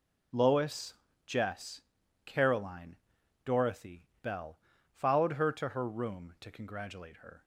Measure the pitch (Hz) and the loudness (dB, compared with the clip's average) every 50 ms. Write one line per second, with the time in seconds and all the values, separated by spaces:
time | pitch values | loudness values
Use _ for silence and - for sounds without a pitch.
0 | _ _ _ _ _ _ - 120 123 127 139 143 147 151 - - - - - _ | _ _ _ _ _ _ 2 6 6 6 6 6 2 0 -4 -10 -10 -12 -14 _
1 | _ _ _ _ _ - - 123 110 98 90 - - - - - _ _ _ _ | _ _ _ _ _ -2 0 0 0 0 -2 -8 -12 -14 -14 -16 _ _ _ _
2 | _ _ _ _ _ - - 147 135 135 123 110 101 92 90 87 85 85 85 _ | _ _ _ _ _ -6 0 2 4 4 4 2 -2 -6 -10 -12 -14 -16 -20 _
3 | _ _ _ _ _ _ _ _ _ - 123 123 127 120 113 - - 95 87 85 | _ _ _ _ _ _ _ _ _ 0 2 2 2 2 0 -4 -14 -16 -16 -18
4 | _ _ _ _ - 120 101 90 82 78 80 _ _ _ _ _ _ _ _ _ | _ _ _ _ -6 -6 -6 -4 -6 -10 -14 _ _ _ _ _ _ _ _ _
5 | - 131 135 151 165 170 151 135 156 156 147 - 151 135 - 131 123 117 107 113 | 2 4 4 4 4 2 2 2 0 0 0 -2 -6 -4 -2 -2 -2 -2 -2 -4
6 | 120 113 98 90 87 85 82 _ - 107 - - 107 98 104 101 101 98 95 92 | -4 -4 -4 -8 -12 -14 -16 _ -18 -18 -12 -12 -12 -10 -8 -8 -8 -10 -10 -14
7 | 85 82 80 - - 82 85 - _ | -14 -16 -16 -18 -20 -20 -20 -20 _